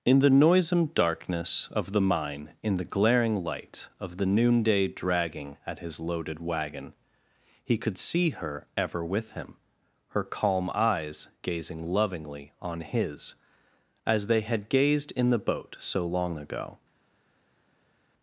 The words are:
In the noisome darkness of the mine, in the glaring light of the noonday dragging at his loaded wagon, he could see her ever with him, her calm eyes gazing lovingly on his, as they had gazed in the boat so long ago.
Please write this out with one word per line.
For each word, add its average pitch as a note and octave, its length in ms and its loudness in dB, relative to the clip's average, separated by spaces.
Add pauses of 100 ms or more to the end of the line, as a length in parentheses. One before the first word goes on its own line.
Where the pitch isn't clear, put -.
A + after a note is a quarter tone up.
In C3 140 6
the C3+ 140 8
noisome E3+ 560 6
darkness E2+ 840 -2
of G2 200 -2
the G2+ 100 2
mine, D2+ 520 -2 (100)
in G2+ 140 0
the F2+ 120 -4
glaring A2 540 2
light - 440 -8 (120)
of F2+ 180 -8
the F#2+ 80 0
noonday G#2+ 640 4
dragging E2 760 -2
at E2+ 140 -8
his E2 220 -10
loaded E2 400 -4
wagon, D2+ 560 -6 (680)
he A#2+ 140 2
could G#2 220 -4
see F3 320 0
her D2 340 -8 (100)
ever F2 300 -2
with G2+ 280 -4
him, - 240 -10 (500)
her G2+ 160 0
calm F#2 500 0
eyes F2 540 0 (160)
gazing E2 420 -4
lovingly E2 760 -2
on E2+ 220 -6
his, F2+ 540 -4 (680)
as A2 220 2
they A2 160 4
had G#2+ 280 -4
gazed C#3+ 420 2
in B2 180 2
the A#2+ 80 4
boat D#2+ 420 -4
so F2+ 280 -2
long F2 320 -2
ago. A1 400 -8 (1400)